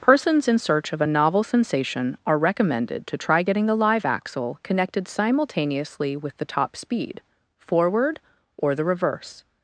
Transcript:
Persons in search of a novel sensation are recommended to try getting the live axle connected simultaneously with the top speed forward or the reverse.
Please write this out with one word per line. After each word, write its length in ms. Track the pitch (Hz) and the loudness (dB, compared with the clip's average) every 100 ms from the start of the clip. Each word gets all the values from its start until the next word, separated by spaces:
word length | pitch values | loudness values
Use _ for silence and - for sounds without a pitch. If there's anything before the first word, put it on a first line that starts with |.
Persons 460 | - 277 - 311 262 | 6 6 4 2 2
in 100 | 226 | 0
search 360 | - 151 - | 2 0 0
of 60 | 156 | -2
a 60 | |
novel 400 | 151 151 151 190 | 2 4 4 2
sensation 720 | 214 240 233 139 131 131 127 139 - | 2 0 2 0 -2 -2 -4 -4 -2
are 120 | 156 | 2
recommended 680 | 165 202 196 117 117 - - | 2 2 0 0 -4 -6 -8
to 120 | 147 | -8
try 240 | - 160 | 0 2
getting 240 | 185 202 214 | 4 2 2
the 80 | |
live 320 | 220 214 220 143 | 2 2 2 0
axle 520 | 113 - 139 120 139 | -4 -6 -6 -6 -8
connected 440 | - 185 185 202 185 | -2 -2 0 -4 -6
simultaneously 1080 | - 214 269 294 - 147 139 151 - 143 143 | -2 0 0 0 -2 -2 -2 -6 -6 -4 -4
with 220 | 147 - | -8 -8
the 80 | 147 | -6
top 280 | - 135 | -2 -4
speed 460 | - - 233 143 - _ _ _ _ | -6 -6 -6 -6 -10 _ _ _ _
forward 600 | - 170 175 214 277 320 _ _ _ - | -2 2 2 0 -2 -4 _ _ _ -4
or 180 | 147 | -2
the 100 | 139 160 | 0 -2
reverse. 580 | 180 170 - - - _ _ | 0 -2 -4 -12 -20 _ _